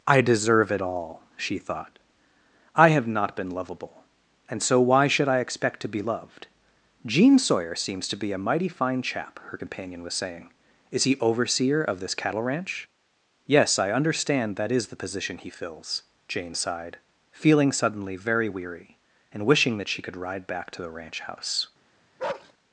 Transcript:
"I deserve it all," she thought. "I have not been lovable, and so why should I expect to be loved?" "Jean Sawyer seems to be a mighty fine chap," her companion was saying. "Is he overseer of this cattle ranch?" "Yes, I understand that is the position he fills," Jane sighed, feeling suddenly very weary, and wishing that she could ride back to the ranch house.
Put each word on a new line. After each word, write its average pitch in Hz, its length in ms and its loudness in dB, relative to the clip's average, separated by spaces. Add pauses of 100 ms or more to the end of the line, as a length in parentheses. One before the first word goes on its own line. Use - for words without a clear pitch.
"I 139 140 8
deserve 110 500 4
it 98 100 0
all," 90 420 -6 (140)
she - 200 -6
thought. 80 420 -10 (760)
"I 160 140 10
have 143 180 2
not 107 280 -2
been 92 160 -4
lovable, 90 520 -10 (460)
and 113 120 -6
so 127 180 4
why 127 280 6
should 139 200 2
I 131 120 2
expect - 420 -4
to - 60 -8
be 104 140 -4
loved?" 98 480 -6 (580)
"Jean 214 320 8
Sawyer 90 380 2
seems 95 340 -6
to 107 60 -4
be 101 160 -4
a 95 60 -4
mighty 147 320 0
fine 127 320 -2
chap," - 460 -8
her - 100 -12
companion 90 480 -12
was 85 120 -10
saying. 87 380 -8 (380)
"Is 127 140 -2
he 127 140 2
overseer 123 640 0
of 95 180 -4
this 92 140 -8
cattle 104 280 -4
ranch?" 147 460 -6 (580)
"Yes, 131 320 4
I 98 120 0
understand 131 680 0
that 107 160 -2
is 123 160 0
the - 80 -14
position 90 420 -8
he 90 120 -14
fills," 80 520 -10 (260)
Jane 87 260 -6
sighed, 85 440 -6 (340)
feeling 147 400 4
suddenly 101 440 -4
very 113 320 0
weary, 90 520 -10 (340)
and 104 140 -4
wishing 127 320 4
that 95 100 -8
she - 140 -6
could 90 140 -12
ride 92 300 -8
back 90 260 -8
to 92 100 -12
the 85 80 -8
ranch 80 300 -12
house. - 480 -8 (1040)